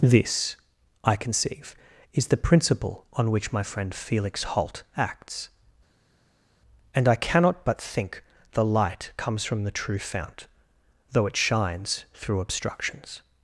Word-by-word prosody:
This, 120 -4 +6 0.5
I 110 - +5
conceive, 110 0 -2 0.4
is - - +1
the - - +2
principle 165 -6 +4
on 115 -2 +1
which 110 +1 0
my 105 - +1
friend 100 -1 -5
Felix 100 -2 -2
Holt - - -2 0.2
acts; - - -4 1.4
and 130 -1 +4
I 120 - +8
cannot 175 +8 +4
but 115 - +1
think 105 -6 -5 0.3
the 110 - +3
light 110 -3 0
comes 110 -4 -2
from 110 -4 -2
the 100 - -3
true 100 -1 -3
fount, - - -7 0.6
though - - +4
it - - -4
shines 100 -2 +1
through 100 -3 -3
obstructions." 90 - -4
110 Hz, 135 wpm, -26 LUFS, 100-120 Hz, 1.4 s, I